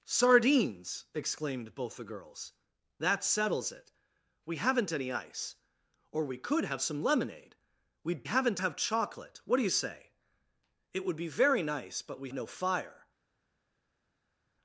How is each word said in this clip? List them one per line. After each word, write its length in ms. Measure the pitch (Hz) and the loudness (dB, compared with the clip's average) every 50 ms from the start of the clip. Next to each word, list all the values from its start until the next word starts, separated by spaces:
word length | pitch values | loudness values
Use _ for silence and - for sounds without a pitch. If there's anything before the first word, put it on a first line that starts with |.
| _ | _
"Sardines!" 1000 | - - - 240 247 247 240 208 262 294 269 190 123 101 90 90 - - - - _ - | -2 2 4 6 8 8 8 8 8 6 6 4 4 -2 -8 -12 -10 -12 -12 -12 _ -6
exclaimed 640 | 160 - - - - 151 143 135 127 113 110 95 | -4 -4 -4 -4 -2 -4 -4 -2 -4 -6 -8 -6
both 220 | 139 127 113 - | -6 -6 -6 -6
the 60 | - 120 | -10 -10
girls. 500 | 98 110 98 85 76 73 - - - _ _ _ _ _ _ _ _ _ | -8 -8 -10 -10 -14 -14 -14 -14 -14 _ _ _ _ _ _ _ _ _
"That 260 | _ 151 175 196 190 - | _ 2 2 2 2 0
settles 480 | - - 214 214 214 175 131 110 - | 0 2 2 2 2 2 0 0 -4
it. 200 | 104 - - - _ _ _ _ _ _ _ _ _ _ _ | -8 -8 -18 -20 _ _ _ _ _ _ _ _ _ _ _
We 80 | 165 170 | -8 -4
haven't 360 | 139 165 247 262 247 208 160 | 0 2 2 2 2 0 0
any 200 | 165 143 131 127 | -2 -2 -2 -2
ice, 460 | 127 110 85 78 - - - - - _ _ _ _ _ _ _ _ _ _ _ | -2 -4 -6 -6 -10 -10 -10 -10 -12 _ _ _ _ _ _ _ _ _ _ _
or 140 | - 156 156 | -2 -2 -2
we 140 | 135 131 127 | -2 -4 -6
could 260 | - - 277 330 214 | -2 0 0 0 2
have 160 | 147 139 127 | 0 -2 -2
some 220 | - - 151 143 165 | -2 -2 -2 -2 0
lemonade. 520 | 254 302 254 160 110 82 76 - - - _ _ _ _ _ _ _ _ _ _ | 2 2 2 0 -2 -6 -12 -16 -20 -20 _ _ _ _ _ _ _ _ _ _
We'd 220 | 165 175 131 - | -4 -4 -4 -4
haven't 360 | 139 190 262 254 247 196 | 0 0 2 2 2 0
have 200 | 160 190 180 - | 0 -2 -4 -2
chocolate. 640 | - - - 220 226 214 - - 117 78 - _ - _ | -4 -4 -2 0 -2 -2 -2 -6 -14 -14 -14 _ -20 _
What 140 | 165 233 269 | 0 2 2
do 40 | |
you 80 | 240 185 | 2 2
say?" 400 | - - - 110 78 69 - _ _ _ _ _ _ _ _ _ _ _ _ _ _ _ _ _ | 0 0 -2 -4 -8 -12 -20 _ _ _ _ _ _ _ _ _ _ _ _ _ _ _ _ _
"It 140 | - 190 185 | -8 -4 -2
would 100 | 185 160 | -2 -4
be 120 | 151 175 165 | -4 -6 -6
very 340 | 135 156 254 294 277 220 | 2 4 4 6 6 4
nice, 400 | 160 151 151 135 101 92 - - | 2 0 -2 -4 -6 -8 -10 -10
but 180 | - - 139 127 | -8 -8 -10 -10
we 100 | 135 127 | -8 -6
no 140 | 127 135 117 | -6 -6 -6
fire." 600 | - - - 180 185 185 160 101 80 - - - _ _ _ _ _ _ _ _ _ _ _ _ _ _ _ _ _ _ _ _ _ _ _ _ _ _ _ _ _ _ _ | -6 -6 -2 0 0 0 0 -2 -6 -14 -20 -20 _ _ _ _ _ _ _ _ _ _ _ _ _ _ _ _ _ _ _ _ _ _ _ _ _ _ _ _ _ _ _